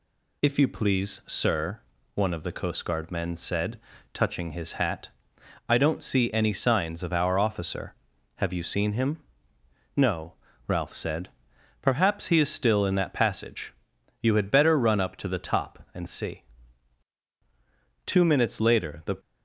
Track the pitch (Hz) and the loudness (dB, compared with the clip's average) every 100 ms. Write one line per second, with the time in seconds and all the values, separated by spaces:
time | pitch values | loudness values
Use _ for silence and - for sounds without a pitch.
0 | _ _ _ _ 143 147 135 - 101 95 | _ _ _ _ 2 4 2 4 2 2
1 | 101 - - - 104 80 80 110 _ _ | 0 -6 -6 0 0 0 -2 -6 _ _
2 | _ - 95 85 87 - 90 - - 80 | _ -2 0 0 -4 -4 -4 -4 -4 -4
3 | 80 87 85 85 - 85 90 117 _ - | -4 -4 -4 -4 -4 -2 -4 -6 _ -20
4 | _ - 107 - 85 78 80 - 85 92 | _ -2 -2 -2 -6 -6 -8 -4 -4 -4
5 | - _ _ _ - - - 120 143 160 | -12 _ _ _ -20 -20 0 2 2 0
6 | - 131 120 110 107 104 - 110 82 82 | -2 0 0 0 0 0 2 2 0 -4
7 | 90 87 90 92 107 - - 82 85 _ | -2 0 2 2 0 -2 -6 -6 -10 _
8 | _ _ _ _ 92 90 85 101 104 104 | _ _ _ _ -2 -2 -2 0 0 0
9 | 135 156 _ _ _ _ _ _ _ - | -2 -4 _ _ _ _ _ _ _ 0
10 | 127 85 82 _ _ _ - 90 78 - | 2 0 -8 _ _ _ -2 0 0 -4
11 | 82 80 92 _ _ _ _ _ - 127 | -4 -4 -6 _ _ _ _ _ -2 2
12 | 190 202 - 170 143 - 120 104 98 98 | 0 0 0 2 2 0 2 2 2 0
13 | 92 - 110 92 - - - _ _ _ | -2 0 0 0 -8 -12 -16 _ _ _
14 | _ _ 113 107 98 135 156 156 117 104 | _ _ 2 2 4 4 4 4 2 2
15 | 92 - 95 90 - 101 76 - - 90 | 0 -4 -4 -4 0 -2 -2 -14 -14 -10
16 | 87 - 98 - _ - - _ _ _ | -6 -6 -6 -8 _ -20 -20 _ _ _
17 | _ _ _ _ _ _ _ _ _ _ | _ _ _ _ _ _ _ _ _ _
18 | - 180 170 143 120 - 110 117 82 76 | 0 2 4 4 2 2 2 2 0 -8
19 | 87 98 _ _ | -6 -6 _ _